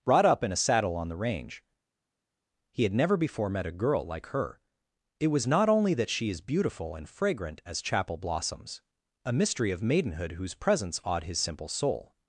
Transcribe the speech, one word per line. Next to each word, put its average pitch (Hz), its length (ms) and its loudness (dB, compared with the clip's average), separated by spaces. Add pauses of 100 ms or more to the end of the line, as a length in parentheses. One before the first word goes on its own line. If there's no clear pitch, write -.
Brought 151 220 6
up 160 180 6
in 107 80 0
a 90 40 -2
saddle 104 400 2
on 85 140 -4
the 82 60 -6
range, 87 480 -6 (1080)
he 127 120 0
had 95 100 2
never 160 220 4
before 143 340 -2
met 95 180 -2
a 82 40 -4
girl 98 340 0
like 82 220 -8
her. 110 320 -4 (600)
It 156 100 2
was 139 180 2
not 185 220 4
only 214 240 4
that 117 160 0
she 110 200 -2
is 87 120 -4
beautiful 127 540 -2
and 78 140 -10
fragrant 98 560 -4
as - 160 -8
chapel 92 360 -2
blossoms, - 640 -6 (440)
a 127 60 -2
mystery 123 400 2
of 90 100 -2
maidenhood 107 520 0
whose 87 220 -6
presence 120 500 0
awed 85 180 0
his 85 160 -6
simple 78 300 -6
soul. - 460 -4 (140)